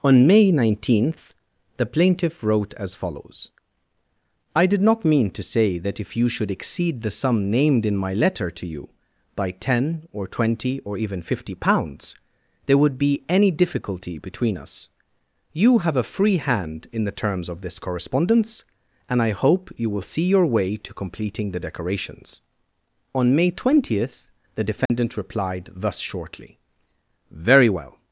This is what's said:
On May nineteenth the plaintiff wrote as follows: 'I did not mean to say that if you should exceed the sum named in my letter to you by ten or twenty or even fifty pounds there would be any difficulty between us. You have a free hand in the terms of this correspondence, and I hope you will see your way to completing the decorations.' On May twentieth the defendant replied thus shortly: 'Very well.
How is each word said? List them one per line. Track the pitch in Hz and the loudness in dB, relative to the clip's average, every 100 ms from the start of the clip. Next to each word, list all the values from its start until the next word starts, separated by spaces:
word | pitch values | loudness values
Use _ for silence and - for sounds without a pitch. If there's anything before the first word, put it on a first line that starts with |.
On | 139 131 | 6 6
May | 135 214 202 | 8 8 6
nineteenth | 156 113 104 - 110 135 - - - _ _ _ - | 4 2 0 2 2 2 -4 -14 -20 _ _ _ -6
the | |
plaintiff | 113 147 185 180 165 - | -4 2 2 2 -2 -2
wrote | 107 107 101 | 0 0 -2
as | - 98 | -6 -8
follows: | - 92 73 - - - _ _ _ _ _ _ _ _ _ _ | -6 -8 -8 -14 -12 -12 _ _ _ _ _ _ _ _ _ _
'I | 160 | 2
did | 180 196 | 2 4
not | 214 220 | 4 4
mean | 160 151 101 | 2 2 2
to | - | -2
say | - 113 107 87 | -2 2 2 0
that | 95 98 | -4 -6
if | 101 117 | -6 0
you | 120 | 0
should | - 101 | 0 -4
exceed | 95 - - 175 127 | -2 -2 0 -2 -2
the | 107 | -4
sum | - 131 113 98 | -2 0 0 2
named | 117 151 127 | 2 4 2
in | 107 | 2
my | 101 95 | 0 -2
letter | 95 170 - 87 | 0 0 0 -8
to | - | -6
you | 90 78 71 _ _ _ _ | -10 -10 -12 _ _ _ _
by | - 98 | -6 -6
ten | - - 120 143 165 156 | -4 -2 0 0 -4 -8
or | 107 95 | -10 -8
twenty | - 113 113 127 135 | -2 -2 0 -4 -6
or | 101 101 | -8 -6
even | 104 95 | -4 -6
fifty | - 123 - | -6 -8 -6
pounds | 92 185 202 85 69 - - _ _ _ _ | -6 -2 -2 -2 -8 -10 -10 _ _ _ _
there | - 143 | 0 2
would | 147 127 | 2 2
be | 143 143 - | -2 -2 0
any | 185 202 | 2 2
difficulty | 151 180 117 - 92 - 80 | 2 -2 -2 -6 -8 -8 -10
between | 92 - 117 87 | -12 -4 -2 -2
us. | - - - _ _ _ _ _ _ | -6 -8 -10 _ _ _ _ _ _
You | 151 226 240 | 2 4 4
have | 165 139 | 2 0
a | 113 | -2
free | - 208 185 | 0 0 2
hand | 143 113 82 80 - | 0 -2 -2 -8 -8
in | 113 | -4
the | 104 - | -4 -2
terms | 107 95 87 | -4 -2 -6
of | 87 | -8
this | 92 - | -8 -8
correspondence, | - 87 - 135 175 233 214 - _ _ _ _ _ | -6 -8 -4 -2 2 2 2 -6 _ _ _ _ _
and | 123 | 0
I | 117 | 0
hope | 101 135 180 - - | 2 2 2 -2 -6
you | 113 | -4
will | 101 | -2
see | - - 180 | -2 -2 2
your | 190 170 | 2 4
way | 113 95 107 | 2 0 -4
to | - | -10
completing | - 92 - 107 - 104 | -10 -10 -4 -6 -4 -6
the | 87 | -6
decorations.' | 82 - 87 98 - - - - _ _ _ _ _ _ _ 131 | -8 -6 -4 -4 -6 -12 -16 -16 _ _ _ _ _ _ _ 0
On | 123 | 2
May | 143 180 | 4 2
twentieth | 180 254 302 - 101 120 - _ _ _ | 0 2 2 2 -2 -2 -8 _ _ _
the | - | -6
defendant | 104 - 123 120 117 - | -4 -2 -2 0 0 -4
replied | 92 110 95 92 92 | -6 -4 -4 -6 -10
thus | 90 101 - | -6 -4 -4
shortly: | - 95 80 - - _ _ _ _ _ _ _ _ | -8 -8 -10 -14 -20 _ _ _ _ _ _ _ _
'Very | 80 87 135 120 | -6 4 6 6
well. | 90 67 _ _ | 2 -8 _ _